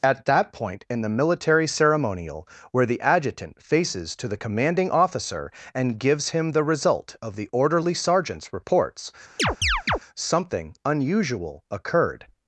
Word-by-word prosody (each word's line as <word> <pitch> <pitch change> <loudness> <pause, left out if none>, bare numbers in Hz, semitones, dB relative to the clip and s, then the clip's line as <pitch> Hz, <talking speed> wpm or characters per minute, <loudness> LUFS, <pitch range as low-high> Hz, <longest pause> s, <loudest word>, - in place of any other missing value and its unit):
At 135 0 +3
that - - +3
point 90 +2 -8
in 120 -2 -3
the 110 -1 -3
military 160 +3 +3
ceremonial 105 - +1 0.2
where 125 0 +3
the 120 0 -1
adjutant 175 0 0
faces 150 - -1
to - - -7
the 105 - -7
commanding 150 - 0
officer 185 - 0 0.2
and 125 -4 -2
gives 145 0 +2
him 160 -1 -1
the 155 0 +3
result 155 -2 0
of 110 -3 -10
the 105 -2 -8
orderly 165 +7 +2
sergeant's 175 - 0
reports, - - -1 1.0
something 80 -1 -2
unusual 145 - -1
occurred. - - -1
140 Hz, 135 wpm, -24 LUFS, 110-160 Hz, 1.0 s, At